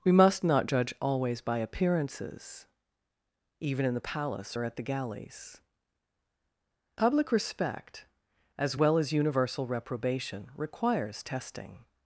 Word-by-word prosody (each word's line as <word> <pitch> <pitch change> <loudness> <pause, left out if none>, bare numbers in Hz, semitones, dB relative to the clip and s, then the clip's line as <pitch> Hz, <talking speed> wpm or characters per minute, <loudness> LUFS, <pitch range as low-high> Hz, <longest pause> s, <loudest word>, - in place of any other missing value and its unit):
We 185 - +6
must 190 +1 +8
not 150 -6 +4
judge 125 -3 0
always 130 -3 0
by 115 0 -1
appearances, 155 - -2 0.9
even 140 -3 -1
in 125 - +1
the 120 - -3
palace 125 -9 -5
or 120 - -3
at 115 0 -5
the 125 - -5
galleys. 130 -4 -7 1.3
Public 290 +5 +3
respect, 225 0 -2 0.5
as 140 -2 -1
well 155 +3 +5
as 155 -4 0
universal 135 -3 +1
reprobation, 125 -2 -4
requires 155 - -2
testing. 130 -1 -9
135 Hz, 120 wpm, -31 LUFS, 125-155 Hz, 1.3 s, must